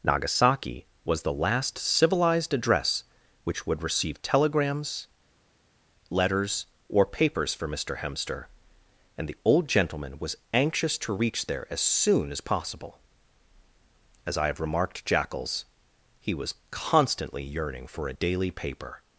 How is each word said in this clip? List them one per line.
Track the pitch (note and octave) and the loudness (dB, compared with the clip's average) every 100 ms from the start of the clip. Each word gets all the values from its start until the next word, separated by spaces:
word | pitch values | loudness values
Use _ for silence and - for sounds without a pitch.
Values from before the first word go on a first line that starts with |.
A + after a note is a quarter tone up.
Nagasaki | - C#2+ C#2 - B2 C3+ - B1 - _ | 2 0 0 4 4 4 -4 -8 -14 _
was | - D#2+ | -2 0
the | D#2 | 0
last | C#2+ E2+ A#2+ C3+ - | 0 0 0 -4 -6
civilized | - - E3 F3+ E3+ E3 D#3+ | -2 4 4 4 2 2 0
address | B2+ A#2 F2+ - - - _ _ _ | -2 2 2 2 -4 -8 _ _ _
which | - - - | -6 -4 -2
would | D#2 | -2
receive | D#2+ - D#2 D2 | -2 -2 -2 -6
telegrams, | - C#3 D3+ D3+ C#3+ C#3+ D3+ - - _ _ _ _ _ _ _ _ _ _ | 0 2 4 2 0 -2 -6 -10 -12 _ _ _ _ _ _ _ _ _ _
letters | F2 F#2 G2 G2+ - - _ _ | 0 2 2 0 -4 -8 _ _
or | G2+ | 2
papers | F#2+ - D#3+ - C#2+ | 4 4 0 2 -4
for | - D#2 | -2 -4
Mister | D2 - C2+ | -4 -6 -6
Hemster, | D2 C#2+ - C2 - - _ _ _ _ _ - | -6 -6 -6 -8 -10 -20 _ _ _ _ _ -8
and | D2+ | -8
the | - | 0
old | G#2+ D3 D3+ | 4 4 4
gentleman | G#2 E2+ D#2 C#2 C#2 | 2 2 -2 -8 -8
was | D#2+ - _ | -8 -8 _
anxious | A#2 D3+ - D#3+ - | 2 2 0 -2 -4
to | - | -4
reach | G2 A#2 - | -2 -2 -2
there | - C#2 - | -4 -6 -6
as | - | -2
soon | - - - F3 D2 | 0 2 4 4 2
as | C#2+ | -6
possible. | - F#2+ - - - - _ _ _ _ _ - _ _ _ _ _ _ | -2 -2 -2 -12 -14 -16 _ _ _ _ _ -20 _ _ _ _ _ _
As | - D#2+ | -6 0
I | D2+ | 0
have | C#2+ | 0
remarked | D#2+ D#2+ F#2 - | -2 0 -2 -4
jackals, | - E2 C2+ C2+ B1+ - - _ _ _ _ _ | 0 0 0 -6 -6 -8 -10 _ _ _ _ _
he | - | -6
was | D#2+ C2+ - _ | -4 -6 -10 _
constantly | - - D#3+ C3+ - - C#2+ | -10 4 4 6 0 -4 -6
yearning | C#2 D2+ D2+ B1+ B1+ | -6 -4 -4 -6 -12
for | - C#2+ | -6 -6
a | |
daily | C2+ F2 F#2 F#2 | -2 0 0 -2
paper. | - D2+ - B1+ - _ | -4 -8 -8 -14 -16 _